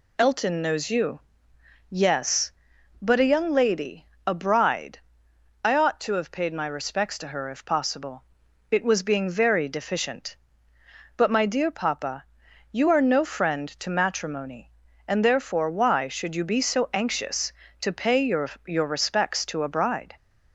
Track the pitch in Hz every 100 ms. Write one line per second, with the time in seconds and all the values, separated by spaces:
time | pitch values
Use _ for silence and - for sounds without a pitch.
0 | _ - 175 269 196 170 160 156 151 233
1 | 165 147 _ _ _ _ - - _ 185
2 | 190 147 123 - - _ _ _ _ -
3 | 202 240 262 302 339 277 247 175 143 117
4 | _ _ - 175 190 226 190 113 76 -
5 | _ _ _ _ _ _ 214 285 311 -
6 | - 196 160 - 170 160 151 147 - 190
7 | 208 - 151 143 135 135 - 160 135 143
8 | 139 127 _ _ _ _ _ 214 240 214
9 | 190 202 190 180 233 196 143 151 - 180
10 | - 107 - - _ _ _ _ - -
11 | - - 220 220 214 247 320 - 170 143
12 | 139 135 - _ - - _ 220 311 311
13 | 254 262 311 - 170 147 143 - 185 180
14 | 185 - 160 143 135 120 - _ _ _
15 | - 208 220 262 - 170 160 175 247 147
16 | 135 - 175 165 170 233 254 254 233 196
17 | 233 - - - - - - _ 202 175
18 | 226 254 269 165 - - - 160 151 147
19 | - 214 - - - 160 147 160 214 196
20 | - - _ _ _